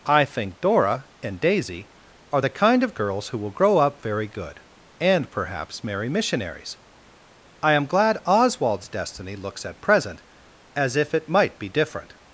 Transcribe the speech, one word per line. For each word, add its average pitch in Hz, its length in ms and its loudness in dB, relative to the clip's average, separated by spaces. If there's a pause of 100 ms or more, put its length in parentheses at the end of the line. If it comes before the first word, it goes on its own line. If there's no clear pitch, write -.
I 147 200 4
think 101 360 -8
Dora 139 460 2 (140)
and 98 180 -8
Daisy 127 500 -2 (420)
are 139 100 0
the 135 100 -2
kind 240 340 2
of 226 100 -4
girls 101 360 -4
who 120 80 -6
will 104 120 -6
grow 196 280 2
up 143 240 2
very 107 260 -4
good, 90 340 -12 (360)
and 175 320 0
perhaps 87 540 -6
marry 104 240 -6
missionaries. 113 720 -6 (840)
I 156 120 4
am 143 120 2
glad 214 400 2
Oswald's 170 640 2
destiny 95 480 -8
looks 98 300 -10
at 87 160 -12
present 165 400 2 (520)
as 135 220 -2
if 147 180 0
it 160 140 -2
might 175 300 2
be 104 100 -8
different. - 460 -2 (200)